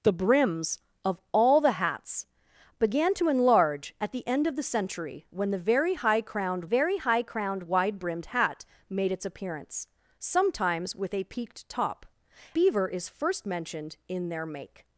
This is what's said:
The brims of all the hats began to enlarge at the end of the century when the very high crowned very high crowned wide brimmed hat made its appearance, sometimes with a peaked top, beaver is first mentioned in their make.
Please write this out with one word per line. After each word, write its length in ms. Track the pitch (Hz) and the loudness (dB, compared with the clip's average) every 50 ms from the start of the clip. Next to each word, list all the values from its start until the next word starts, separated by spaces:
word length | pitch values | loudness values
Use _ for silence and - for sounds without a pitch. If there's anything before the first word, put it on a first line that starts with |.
| - | 4
The 100 | 220 185 | 2 2
brims 640 | 165 185 202 254 285 277 202 165 165 165 - - - _ _ _ _ _ | 4 4 4 6 6 6 4 2 -2 -4 -6 -8 -10 _ _ _ _ _
of 160 | 190 185 - _ _ | -4 -4 -4 _ _
all 300 | - 214 233 254 277 302 | 2 4 4 6 6 6
the 120 | 294 277 196 | 4 4 2
hats 520 | 156 185 165 139 - _ - - - - _ _ _ _ _ _ - - _ _ _ | 2 -2 -2 -2 -6 _ -12 -12 -12 -12 _ _ _ _ _ _ -20 -20 _ _ _
began 340 | 233 214 202 285 320 370 392 | 0 2 2 2 2 2 2
to 140 | - 349 320 | 2 2 2
enlarge 640 | 277 254 247 254 233 196 170 151 147 147 143 - _ _ | 4 4 6 6 6 6 6 4 0 -6 -10 -14 _ _
at 100 | 214 208 | -6 -4
the 160 | - 254 - | -4 -6 -4
end 200 | - 247 285 302 | -2 0 2 0
of 80 | 330 262 | 0 -2
the 80 | 294 277 | -4 -6
century 640 | - - 220 190 185 - - 165 143 - 151 - _ | -2 -2 -2 -2 -2 -4 -6 -8 -8 -8 -12 -16 _
when 220 | - 180 202 202 | -4 -2 -2 0
the 80 | 196 185 | -2 0
very 340 | 170 202 233 262 311 359 370 | 2 2 2 2 2 0 -2
high 280 | - - 226 214 226 | 0 2 2 2 2
crowned 440 | 220 - - 208 196 185 185 185 170 | 0 -2 -6 -4 -2 -2 -2 -4 -2
very 320 | 165 220 254 285 349 392 | 0 0 2 2 0 0
high 260 | 349 - 247 226 240 | -2 0 2 2 2
crowned 420 | 233 - - 226 208 196 196 190 | 0 -2 -6 -4 -2 -2 -4 -4
wide 380 | 180 165 185 185 185 208 208 185 | -2 0 2 2 2 2 -2 -4
brimmed 260 | 180 175 165 170 165 | -4 -4 -4 -4 -8
hat 380 | - - 247 240 175 - _ - _ _ _ _ _ | -4 0 0 0 0 -2 _ -18 _ _ _ _ _
made 240 | 190 196 196 185 | -2 0 0 0
its 120 | 185 180 - | -2 -2 -6
appearance, 640 | 190 _ - 196 185 160 147 - _ - - - _ _ _ _ _ _ _ | -10 _ -8 -8 -6 -6 -8 -10 _ -12 -12 -12 _ _ _ _ _ _ _
sometimes 760 | - - - 349 392 392 - - 202 175 170 165 175 190 - | -12 -2 0 2 2 2 0 0 0 0 0 0 -4 -6 -6
with 180 | - 196 180 - | -6 -6 -4 -4
a 80 | 196 190 | -6 -6
peaked 440 | _ - 240 240 220 - - - _ | _ -6 -8 -8 -8 -12 -20 -18 _
top, 360 | - 247 214 143 - _ - - _ _ _ _ _ - - - _ | -4 -2 -2 -2 -4 _ -16 -20 _ _ _ _ _ -20 -20 -4 _
beaver 340 | 320 349 381 254 208 190 | 4 4 4 4 2 0
is 220 | - - 180 - - | 0 -2 -6 -8 -10
first 380 | _ _ 294 339 381 - _ | _ _ -2 -2 -2 -2 _
mentioned 500 | 208 180 175 160 - - 156 151 156 - _ _ | -4 -4 -4 -4 -6 -8 -8 -8 -10 -14 _ _
in 220 | - 185 180 180 170 | -8 -6 -4 -4 -4
their 160 | 170 160 160 | -4 -6 -6
make. 400 | 160 151 143 127 - _ - _ _ _ | -8 -8 -10 -12 -14 _ -20 _ _ _